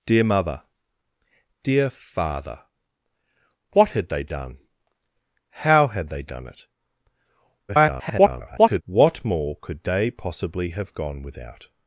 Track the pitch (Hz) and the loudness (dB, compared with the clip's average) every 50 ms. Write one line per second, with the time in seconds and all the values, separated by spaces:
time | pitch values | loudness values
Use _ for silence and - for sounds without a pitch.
0 | _ - 117 113 113 110 104 98 90 80 71 67 _ _ _ _ _ _ _ _ | _ 2 2 4 4 4 2 0 0 -2 -8 -10 _ _ _ _ _ _ _ _
1 | _ _ _ _ _ _ _ _ _ _ _ _ - 135 135 139 139 135 - - | _ _ _ _ _ _ _ _ _ _ _ _ -2 0 2 2 2 0 -4 -10
2 | - - _ 92 82 78 73 71 69 64 57 - _ _ _ _ _ _ _ _ | -20 -10 _ -4 -2 -2 -4 -6 -8 -10 -14 -16 _ _ _ _ _ _ _ _
3 | _ _ _ _ _ _ _ _ _ _ _ _ _ _ _ 202 214 202 - 113 | _ _ _ _ _ _ _ _ _ _ _ _ _ _ _ 4 4 4 2 -4
4 | 87 - 78 73 71 - 73 69 67 64 62 _ _ _ _ _ _ _ _ _ | -4 -2 -4 -6 -4 -6 -8 -8 -8 -10 -14 _ _ _ _ _ _ _ _ _
5 | _ _ _ _ _ _ _ _ _ _ _ - - 156 156 151 147 120 101 101 | _ _ _ _ _ _ _ _ _ _ _ -4 2 4 6 6 4 2 0 -6
6 | 80 73 76 71 71 - 64 64 64 62 - - - _ _ _ _ _ _ _ | -6 -4 -6 -8 -8 -10 -12 -12 -12 -14 -18 -20 -20 _ _ _ _ _ _ _
7 | _ _ _ _ _ _ _ _ _ _ _ _ _ - 101 147 156 156 139 127 | _ _ _ _ _ _ _ _ _ _ _ _ _ 0 2 4 4 4 0 -6
8 | - - 110 101 190 - 64 62 - - - - 214 226 107 85 _ - 90 107 | -10 -6 4 4 4 4 4 -6 -14 -16 2 2 2 4 4 -2 _ -2 4 4
9 | 139 147 - - - 110 92 80 73 73 73 _ - - 80 78 _ 90 90 98 | 4 4 4 -2 -4 -2 -2 -2 -2 -4 -8 _ -10 -12 -12 -8 _ -2 0 0
10 | 107 120 - - - 90 82 - - 85 80 90 90 85 82 101 98 - _ - | 0 -2 -4 -8 -10 -10 -6 -6 -8 -6 -4 -6 -6 -6 -6 -8 -10 -10 _ -8
11 | 78 73 71 69 69 69 - 65 60 58 - - - _ _ _ _ | -8 -8 -8 -10 -12 -14 -14 -14 -16 -16 -18 -20 -20 _ _ _ _